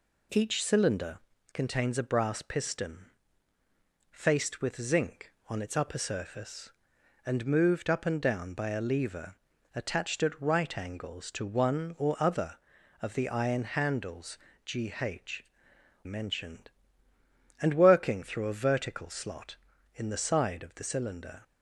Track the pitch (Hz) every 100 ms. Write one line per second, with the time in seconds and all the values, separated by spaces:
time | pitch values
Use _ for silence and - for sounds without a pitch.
0 | _ _ _ 214 220 - - 214 185 98
1 | 85 82 _ _ _ - 131 131 123 123
2 | 120 120 110 104 - 147 - - 87 85
3 | 92 _ _ _ _ _ _ _ _ _
4 | _ - - 147 - - 131 - 117 165
5 | 92 - - _ - 110 104 151 147 139
6 | - 98 87 110 104 - - _ _ _
7 | _ _ - 127 120 147 175 175 - 160
8 | 170 160 139 101 90 90 107 107 117 139
9 | 123 90 85 - _ _ _ 131 - 170
10 | 170 - 156 - 143 165 165 - 90 90
11 | 87 87 - - 104 113 127 147 165 165
12 | 147 151 160 175 85 - _ _ _ _
13 | 107 131 127 120 120 123 113 - 143 135
14 | 98 85 - - - _ - 123 110 -
15 | 120 82 - - - _ _ _ _ _
16 | - 104 107 - 85 82 - _ _ _
17 | _ _ _ _ _ _ 160 147 185 175
18 | - 98 - - 107 104 135 135 - -
19 | 80 - 107 82 - - _ _ _ -
20 | 110 104 - 160 117 87 - - - 131
21 | 117 87 80 - - _